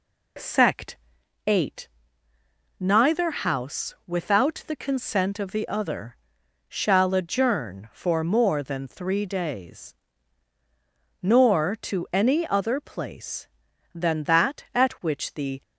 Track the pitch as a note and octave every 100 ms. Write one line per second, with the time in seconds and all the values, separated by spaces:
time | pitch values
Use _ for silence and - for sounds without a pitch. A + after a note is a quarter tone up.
0 | _ _ _ - - - A#3 - - -
1 | _ _ _ _ - G3+ D3+ - - _
2 | _ _ _ _ _ _ _ _ F#3 G#3
3 | C4+ D#4+ F4 - F#3 C#3 C3 - - -
4 | - F3 - G3+ C#4 - - D#4 - C4+
5 | - G3+ F#3+ G3+ F#3+ - - G#3+ F3+ G2
6 | A#2 - _ _ _ _ _ - - F#3+
7 | F#3 F#3+ E3+ - C4 F#3 A2+ F#2+ A2 -
8 | F3+ E3 D#3+ A3 A3+ D3+ C3+ C3+ C3+ -
9 | F3+ G3+ G3+ F#3+ E3+ A2 F2 - - _
10 | _ _ _ _ _ _ _ _ _ _
11 | _ _ F3+ A#3+ B3+ E3+ D#3+ G#3+ - F#3+
12 | - F#3+ A3+ D4+ D#4+ G3+ G#3 C4+ - -
13 | B2 D2 - - - _ _ _ _ E3+
14 | E3 D#3 D3+ E3 G#3+ - - B3 C4 -
15 | E3 C#3+ - - C#3 C3+ _